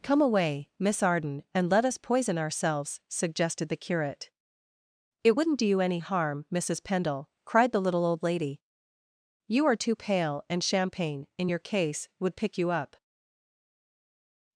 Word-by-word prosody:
'Come 280 Hz, +3 st, +4 dB
away, 170 Hz, -, +2 dB
Miss 205 Hz, +2 st, +1 dB
Arden, 155 Hz, -6 st, +1 dB
and 185 Hz, -2 st, +2 dB
let 215 Hz, +6 st, +5 dB
us 260 Hz, -2 st, +1 dB
poison 245 Hz, -7 st, 0 dB
ourselves,' 155 Hz, -2 st, -2 dB
suggested 165 Hz, -2 st, -1 dB
the 160 Hz, -, -2 dB
curate. 165 Hz, -, -4 dB, 0.9 s
'It 230 Hz, +2 st, +6 dB
wouldn't 305 Hz, -1 st, +2 dB
do 225 Hz, -, +3 dB
you 195 Hz, -2 st, +3 dB
any 180 Hz, -1 st, +1 dB
harm, 160 Hz, -5 st, -2 dB
Missus 175 Hz, -2 st, -1 dB
Pendle,' 155 Hz, -8 st, -2 dB, 0.2 s
cried 235 Hz, +2 st, +5 dB
the 210 Hz, -, +2 dB
little 175 Hz, -2 st, +1 dB
old 170 Hz, 0 st, 0 dB
lady. 160 Hz, -5 st, -2 dB, 0.9 s
'You 270 Hz, +7 st, +3 dB
are 250 Hz, -5 st, +5 dB
too 225 Hz, +1 st, 0 dB
pale, 165 Hz, -10 st, -1 dB
and 175 Hz, 0 st, -1 dB
champagne, 175 Hz, -7 st, -1 dB
in 180 Hz, -1 st, -1 dB
your 175 Hz, -1 st, 0 dB
case, 165 Hz, -5 st, -2 dB
would 185 Hz, -2 st, -2 dB
pick 215 Hz, -3 st, -4 dB
you 175 Hz, -1 st, +1 dB
up. 160 Hz, -7 st, -3 dB
175 Hz, 155 wpm, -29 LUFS, 160-205 Hz, 0.9 s, It